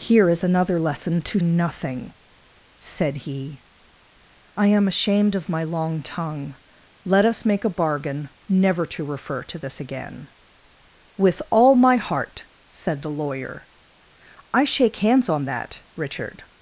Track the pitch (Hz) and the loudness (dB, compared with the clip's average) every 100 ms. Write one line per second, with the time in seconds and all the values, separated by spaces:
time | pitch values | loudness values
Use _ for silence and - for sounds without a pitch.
0 | - 226 180 170 180 180 180 170 160 139 | 6 6 6 2 2 2 2 0 0 -2
1 | - 170 - 202 170 170 170 - 143 127 | -2 -2 0 0 2 2 0 -4 -8 -8
2 | - - _ _ _ _ _ _ - - | -12 -18 _ _ _ _ _ _ -8 -2
3 | - 147 - 135 135 139 _ _ _ _ | -2 -2 -8 -8 -10 -12 _ _ _ _
4 | _ _ _ _ _ - 202 208 202 - | _ _ _ _ _ 0 4 4 2 0
5 | - 202 208 196 170 165 160 165 160 160 | 0 2 2 0 -4 -4 -2 -2 -2 -4
6 | 135 - 165 151 143 135 _ _ _ _ | -6 -8 -6 -6 -10 -14 _ _ _ _
7 | 180 190 220 226 220 202 220 180 160 147 | 0 4 4 2 0 0 -2 0 -2 -2
8 | 143 139 147 _ - 190 190 175 156 - | -4 -6 -8 _ 0 2 4 2 -4 -4
9 | 147 139 - 135 - 160 135 - 135 131 | -6 -8 -6 -8 -8 -10 -10 -10 -10 -10
10 | 98 - 147 _ _ _ _ _ _ _ | -10 -14 -16 _ _ _ _ _ _ _
11 | _ - 190 - - 220 254 254 254 247 | _ 2 2 2 0 6 6 8 6 4
12 | - 143 - - - _ _ - - 143 | 0 -4 -4 -10 -18 _ _ -8 -4 -4
13 | 151 147 147 135 131 - - _ _ _ | -6 -4 -4 -6 -8 -12 -18 _ _ _
14 | _ _ - - - 233 285 - 240 - | _ _ -20 -20 -2 2 2 4 2 2
15 | 208 262 240 151 135 123 - - - - | 2 4 2 -2 -2 -6 -8 -14 -16 -8
16 | 143 - 117 - - _ | -8 -6 -10 -12 -20 _